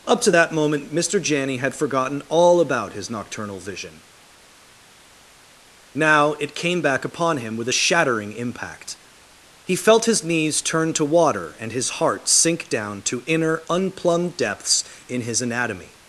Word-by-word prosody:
Up 240 0 +2
to 215 -4 +4
that 170 -4 +5
moment 150 -2 -2
Mister 170 +5 0
Janney 135 -4 -1
had 135 0 -3
forgotten 140 -1 -3
all 175 +2 +5
about 115 - -2
his 100 +1 -10
nocturnal 100 -2 -9
vision; 95 0 -13 1.9
now 150 0 +4
it 145 0 -6
came 175 0 -1
back 140 -4 0
upon 165 -3 -2
him 110 -2 -8
with 115 +1 -7
a 125 - -1
shattering 120 - +2
impact. 115 -9 -10 0.7
He 185 - -1
felt 220 +5 +5
his 225 -6 +2
knees 160 -2 0
turn 160 0 -1
to 155 -1 0
water 165 -4 +1
and 110 0 -10
his 125 -2 -2
heart - - -2
sink 165 0 +5
down 105 -6 -5
to 125 -1 -3
inner, 160 0 0
unplumbed 175 -1 -1
depths - - +1 0.2
in 125 0 -5
his 115 -1 -1
anatomy. 120 -6 -5
150 Hz, 155 wpm, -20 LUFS, 120-170 Hz, 1.9 s, that